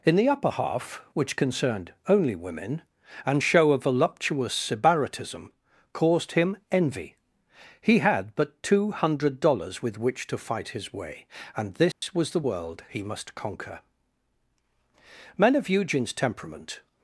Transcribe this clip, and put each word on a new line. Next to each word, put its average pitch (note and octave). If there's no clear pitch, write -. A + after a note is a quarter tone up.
In E3
the A3+
upper C#4
half, A2
which C#3+
concerned B2
only F#3
women F2+
and C#3
show D#3
a C#3
voluptuous C3
sybaritism A#2
caused E3
him F3+
envy. D3+
He G#3+
had A2
but -
two G3+
hundred D3
dollars F#2+
with G#2+
which B2+
to G#2+
fight -
his -
way, E2+
and G#2
this -
was E3
the D#3+
world F2
he G#2
must -
conquer. F#2
Men A#3
of C4
Eugene's D#3+
temperament D#2+